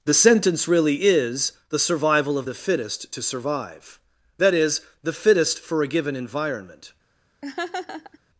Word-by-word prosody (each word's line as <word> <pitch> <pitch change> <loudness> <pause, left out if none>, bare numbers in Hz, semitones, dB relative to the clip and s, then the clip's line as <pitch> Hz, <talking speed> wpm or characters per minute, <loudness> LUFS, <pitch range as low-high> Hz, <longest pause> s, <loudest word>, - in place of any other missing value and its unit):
The 150 - +1
sentence 190 -4 +6
really 165 -2 +2
is, 135 -9 +2 0.2
"the 150 - -3
survival 150 -2 +2
of 135 -1 -7
the 130 -2 -8
fittest 165 - -5
to 130 - -8
survive"; 130 - -6 0.4
that 195 +2 +4
is, 155 -2 +1 0.2
the 165 +2 -4
fittest 165 -3 +3
for 160 -3 -3
a - - -1
given 145 -1 -3
environment. 125 -6 -8
150 Hz, 135 wpm, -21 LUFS, 135-165 Hz, 0.4 s, sentence